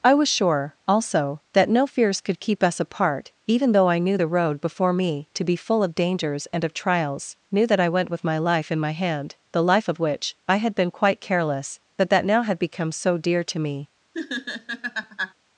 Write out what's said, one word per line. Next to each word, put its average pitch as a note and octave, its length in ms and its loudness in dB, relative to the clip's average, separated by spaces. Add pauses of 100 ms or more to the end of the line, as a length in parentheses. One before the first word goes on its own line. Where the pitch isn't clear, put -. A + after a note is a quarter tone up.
I C4 120 8
was C#4+ 120 4
sure, D3+ 500 0 (100)
also, D#3 540 0 (120)
that - 160 4
no A#3+ 160 4
fears A3+ 360 0
could - 180 -4
keep - 240 0
us F3 160 0
apart, D#3+ 540 -2 (120)
even A#3+ 260 2
though G3 160 6
I E3+ 120 2
knew F#3 180 0
the F3 140 0
road D#3+ 320 0
before F3+ 320 0
me E3+ 400 -2
to - 100 -6
be F3 140 0
full A3 260 0
of E3+ 100 -2
dangers E3+ 600 -2
and E3 100 -2
of E3 100 -4
trials, D#3+ 640 -4 (160)
knew G#3 160 2
that G3+ 140 4
I F3 80 2
went F3+ 200 0
with E3+ 140 -6
my D#3+ 140 0
life E3 340 0
in D#3+ 80 0
my D3+ 120 0
hand, D#3 440 -4 (160)
the E3+ 120 0
life F#3 260 2
of E3+ 100 -4
which D#3 380 -2 (100)
I F#3+ 100 2
had G#3+ 160 -2
been F3+ 180 0
quite - 280 0
careless, D#3 600 -4 (160)
but F#3 140 0
that F#3+ 120 4
now G#3+ 200 2
had G#3 160 -4
become D#3+ 340 -4
so F3 240 0
dear E3+ 280 0
to - 140 -6
me. C#3+ 300 -4 (1700)